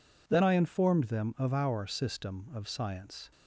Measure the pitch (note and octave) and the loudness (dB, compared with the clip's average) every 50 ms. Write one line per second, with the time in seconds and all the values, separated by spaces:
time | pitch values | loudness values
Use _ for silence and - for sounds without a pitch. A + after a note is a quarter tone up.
0 | _ _ _ _ _ _ G#3+ E3+ F#3+ F#3+ F#3 F3+ E3+ - - - F#3 F#3 F3+ E3+ | _ _ _ _ _ _ 4 4 6 6 6 4 2 2 2 2 4 4 4 4
1 | B2+ G#2 A#2 A2 G#2+ A2+ - - C3 B2+ C3+ C#3 C#3+ C#3 A#2+ G#2+ G2 F#2+ - - | 2 2 0 -2 -2 -2 -2 -2 -2 0 0 0 0 0 -2 -2 -4 -6 -4 -4
2 | C3+ A2 - - - G2+ F#2+ F#2 F#2+ B2 C3 A2 G2+ - - - A#2+ G2+ F#2+ F#2 | -4 -4 -4 -6 -8 -8 -8 -8 -10 -10 -10 -10 -8 -8 -6 -6 -4 -4 -6 -8
3 | G2 G2+ - - - - _ _ _ | -10 -14 -18 -18 -18 -20 _ _ _